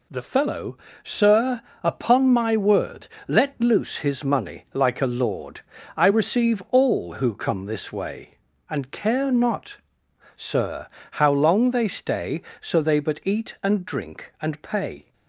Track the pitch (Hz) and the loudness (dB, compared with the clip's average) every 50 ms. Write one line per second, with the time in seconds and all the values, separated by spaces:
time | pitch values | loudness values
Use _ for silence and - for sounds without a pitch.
0 | _ _ 135 127 - - - 254 302 269 104 85 90 110 131 _ - - - - | _ _ -8 -8 -8 0 0 0 0 0 -4 -4 -6 -8 -10 _ -20 -20 -20 -18
1 | _ - - - 208 208 208 220 247 262 247 233 _ - - _ - 165 - _ | _ -6 0 4 6 6 6 6 4 0 -4 -6 _ -18 -20 _ -2 -2 -2 _
2 | - - 240 262 269 262 247 240 233 226 226 220 196 208 208 175 104 76 - - | 2 4 4 4 6 4 4 2 2 2 0 2 4 4 4 4 2 -2 -8 -16
3 | - - - - - - 147 196 277 - - _ 233 240 233 175 123 - - - | -20 -20 -20 -18 -8 2 2 2 2 2 -2 _ 2 4 4 2 2 -2 -8 -4
4 | - 143 139 - - 135 139 131 101 - 85 - _ _ _ 139 135 127 127 - | -4 -4 -4 -2 -2 0 0 0 -2 -4 -12 -14 _ _ _ 0 0 0 2 0
5 | 143 123 120 120 127 110 95 82 73 69 - - _ _ - - - - - - | -2 -2 0 0 -2 -2 -2 -6 -10 -12 -14 -16 _ _ -20 -20 -20 -14 -2 2
6 | 165 196 202 226 208 - - 247 233 233 226 196 - _ - 254 269 269 190 120 | 2 4 4 2 0 0 0 0 2 2 0 -2 -4 _ 2 4 4 4 2 0
7 | 87 87 - - 131 120 98 - - - 110 95 95 101 110 98 - - 113 101 | -2 -6 -4 -2 -2 -2 -2 -2 -4 -4 -2 -2 -4 -6 -6 -8 -8 -8 -8 -6
8 | 92 80 69 65 - - _ _ _ _ _ _ _ - 156 147 131 - - - | -6 -6 -8 -10 -14 -20 _ _ _ _ _ _ _ -6 -6 -6 -6 -6 -12 -4
9 | - 214 240 262 277 277 254 240 240 240 196 - _ - - - _ _ _ _ | -2 -2 0 0 0 0 0 2 2 0 -2 -4 _ -18 -20 -20 _ _ _ _
10 | _ _ _ _ _ - _ - - - - 131 107 90 80 71 - - - - | _ _ _ _ _ -20 _ -12 -8 -2 0 0 0 0 -4 -8 -10 -14 -20 -20
11 | - - - - 151 147 143 143 143 156 185 214 247 254 240 247 233 196 - - | -20 -16 0 2 2 2 4 4 4 4 4 4 2 2 0 0 -2 -2 -4 -6
12 | _ - 120 98 87 95 135 170 - - - - - - - 170 147 156 151 151 | _ -2 -2 -2 -2 -4 -6 -6 -8 -14 -20 -18 -8 0 0 0 2 2 2 2
13 | 143 156 151 - _ 190 202 220 220 - - _ - 196 208 196 180 - - 117 | 2 -2 -4 -2 _ -2 -2 -2 -4 -8 -12 _ 0 0 0 0 -2 -4 -6 -6
14 | 82 78 78 - - - _ _ - 160 147 - - - - 202 165 107 78 73 | -6 -6 -12 -16 -18 -20 _ _ -4 -4 -4 -6 -8 -4 -4 -4 -2 -4 -8 -10
15 | - _ _ _ _ | -16 _ _ _ _